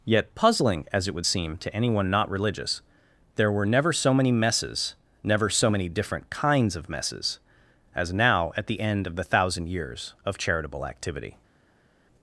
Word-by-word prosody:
Yet 110 -2 +2
puzzling 140 - +3
as 100 -1 0
it 100 - -4
would 85 +1 -2
seem 85 -5 +1
to 100 +2 -8
anyone 105 -4 +1
not 100 0 +3
religious 100 +2 -2 0.5
there 105 -2 +3
were 100 0 0
never 140 +9 +4
so 135 -2 +3
many 130 -1 +4
messes, 115 -1 +1 0.3
never 105 +1 +2
so 110 +5 +4
many 95 -4 0
different 85 - -5
kinds 140 -8 +2
of - - -11
messes, - - -3 0.6
as 90 -1 -2
now 95 -6 +4
at 105 - -2
the 110 -4 -4
end 105 -3 -1
of 85 - -9
the 95 - -3
thousand 90 -2 +1
years 90 -4 -7
of - - -3
charitable 80 -3 -3
activity! - - -9
105 Hz, 170 wpm, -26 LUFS, 90-115 Hz, 0.6 s, never